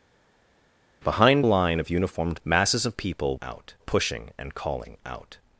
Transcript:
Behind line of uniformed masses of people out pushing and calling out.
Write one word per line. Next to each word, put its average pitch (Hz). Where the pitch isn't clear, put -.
Behind 131
line 90
of 78
uniformed 85
masses 92
of 117
people 73
out -
pushing -
and 71
calling 58
out. -